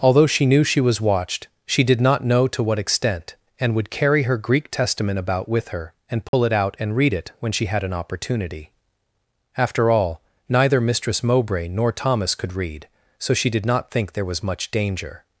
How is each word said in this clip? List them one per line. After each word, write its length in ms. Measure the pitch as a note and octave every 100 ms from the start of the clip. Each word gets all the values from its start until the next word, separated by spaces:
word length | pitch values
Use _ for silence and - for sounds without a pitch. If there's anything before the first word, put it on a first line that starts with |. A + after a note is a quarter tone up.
Although 260 | C3 C3 D#3
she 200 | - C3+
knew 160 | C#3
she 180 | D3+ D3+
was 180 | B2 G#2+
watched, 480 | G#2+ F#2+ F2+ - - _ -
she 160 | -
did 180 | B2+ A#2+
not 240 | B2+ C#3
know 220 | A#2+ B2 C3
to 160 | -
what 160 | A2 G#2+
extent 560 | G2 - A#2+ F2+ - - _ _
and 160 | B2
would 160 | A2 G#2
carry 320 | - C#3+ D3+
her 140 | B2 B2
Greek 340 | G#2+ C#3 -
Testament 480 | - B2 - G2+ G2
about 280 | F#2 F#2 -
with 200 | A2+ -
her 260 | F2+ E2 _ _
and 160 | A#2
pull 180 | - C3
it 80 | A#2
out 240 | G#2+ G2 -
and 160 | G#2+
read 180 | A2+ C#3+
it 180 | F2+ - _
when 120 | A#2
she 160 | - F2+
had 160 | G#2
an 100 | F#2+
opportunity. 800 | F2+ E2+ F#2 - A#2+ F2 D#2 D#2 _ _ _ _ _ _ _ _
After 360 | - B2 - A2+
all, 300 | A2+ F2+ E2 _ _ _
neither 320 | B2 C3+ C3
Mistress 400 | A#2 A#2+ - -
Mowbray 460 | A#2+ B2+ A2 F#2 E2+
nor 240 | F#2+ A#2+
Thomas 420 | - C3 A#2+ F#2
could 200 | - F#2
read, 340 | F#2 F2 D2+ - _ _ _
so 160 | -
she 160 | C3 B2+
did 140 | A2
not 260 | G#2+ B2 -
think 220 | A#2+ G2
there 120 | -
was 160 | F#2 F2
much 300 | G2+ F2+ -
danger. 520 | G#2+ G#2 F#2 D2+ - _ _